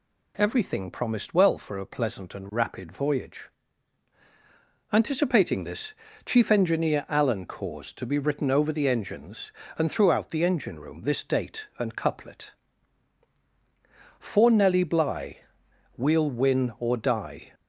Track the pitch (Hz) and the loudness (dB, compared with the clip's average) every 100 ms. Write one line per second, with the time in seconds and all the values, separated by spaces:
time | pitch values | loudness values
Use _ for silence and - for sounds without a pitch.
0 | _ _ _ - 208 254 - 113 92 - | _ _ _ -2 0 2 0 -4 -4 -4
1 | 113 110 - 165 190 113 - 98 98 - | -2 -2 0 4 4 2 -6 -8 -8 -4
2 | 113 104 92 101 98 107 113 - 85 92 | -4 -4 -12 -10 -6 -2 -2 -4 -14 -6
3 | 143 139 85 - - _ _ _ _ _ | -2 -2 -6 -16 -20 _ _ _ _ _
4 | _ _ _ _ _ _ _ _ _ 214 | _ _ _ _ _ _ _ _ _ 0
5 | 220 269 262 226 - 101 85 90 - - | 2 0 2 4 2 -2 -4 -8 -12 -16
6 | - - - 247 - 214 170 165 160 147 | -20 -18 2 2 4 4 4 2 0 0
7 | - 151 143 101 92 - 92 76 - - | 0 0 2 0 -6 -8 -8 -8 -12 -8
8 | 120 147 139 143 135 135 151 151 139 123 | -2 0 0 0 2 2 2 0 0 0
9 | 98 80 78 - - - - - 160 - | -2 -10 -12 -14 -16 -18 -16 -4 -2 4
10 | 196 120 - 160 175 170 - 78 71 76 | 4 4 0 0 0 0 -4 -10 -12 -6
11 | 110 - - 131 87 - - - 113 - | -2 -2 0 -2 -2 -12 -16 -6 -6 -2
12 | 135 - - - - _ _ _ _ _ | -4 -4 -18 -18 -20 _ _ _ _ _
13 | _ _ _ _ _ _ _ _ _ _ | _ _ _ _ _ _ _ _ _ _
14 | - _ - 208 233 226 196 185 165 165 | -20 _ 0 4 6 6 6 4 2 0
15 | 143 80 71 76 _ _ _ _ _ - | 0 -2 -8 -12 _ _ _ _ _ -4
16 | 139 160 151 120 135 131 123 - 120 120 | 2 2 2 2 2 2 0 -2 -2 0
17 | 135 113 82 69 - _ | 0 0 -4 -12 -18 _